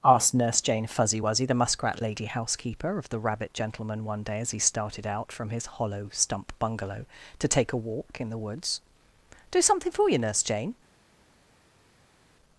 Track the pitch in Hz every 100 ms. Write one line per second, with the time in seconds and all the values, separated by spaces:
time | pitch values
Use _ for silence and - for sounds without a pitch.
0 | 139 123 - 127 117 - - 110 110 -
1 | 107 110 107 110 131 123 120 - 117 -
2 | 113 104 110 123 113 - 123 107 160 202
3 | - 117 113 107 107 - 107 - 110 110
4 | 107 104 104 107 120 110 - - 104 -
5 | 107 104 113 - 110 113 - - 113 101
6 | 104 - - 101 - - 110 110 98 101
7 | 131 - - - - 143 117 123 110 113
8 | - - 113 113 107 123 - - _ _
9 | _ _ _ - - 370 349 392 359 370
10 | 415 160 113 104 - 107 147 - _ _
11 | _ _ _ _ _ _ _ _ _ _
12 | _ _ _ _ _